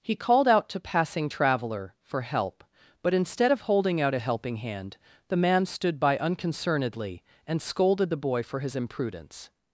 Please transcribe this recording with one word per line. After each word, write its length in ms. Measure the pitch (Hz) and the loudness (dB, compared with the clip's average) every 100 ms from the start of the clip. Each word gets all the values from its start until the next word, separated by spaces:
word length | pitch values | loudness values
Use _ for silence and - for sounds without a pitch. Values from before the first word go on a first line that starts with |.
He 140 | - | -4
called 320 | 220 - 247 262 | -4 4 4 6
out 200 | 214 - | 4 2
to 100 | 190 | -10
passing 500 | - 175 160 170 151 | -2 0 0 -2 -4
traveler 680 | - 139 127 117 107 95 _ | 0 2 2 -2 -6 -8 _
for 180 | _ 135 | _ -6
help, 420 | 117 139 95 _ - _ _ _ | -2 -2 -2 _ -20 _ _ _
but 100 | 180 | 0
instead 400 | 185 180 - 247 | 2 0 2 2
of 120 | 277 | 2
holding 380 | - 202 190 165 | 2 2 2 2
out 140 | 139 | 0
a 40 | 131 | 0
helping 380 | 117 117 127 113 | -2 -2 -4 -6
hand, 400 | 120 101 95 - _ _ _ | -6 -8 -10 -14 _ _ _
the 80 | 180 | 2
man 280 | 180 185 | 4 4
stood 340 | 190 - 180 147 | 2 -2 -4 2
by 180 | 143 139 | 0 2
unconcernedly, 1040 | 160 180 170 147 180 156 127 113 104 87 _ _ - | -2 -2 -4 -4 -2 0 -2 -4 -8 -8 _ _ -6
and 140 | 160 | -4
scolded 500 | - - 185 196 185 | -4 0 2 2 0
the 80 | 156 | -2
boy 260 | 139 123 | -2 -2
for 160 | 117 135 | -4 -6
his 160 | 139 | -6
imprudence. 760 | 127 120 - 120 87 76 - - _ _ | -6 -6 -4 -6 -6 -16 -20 -20 _ _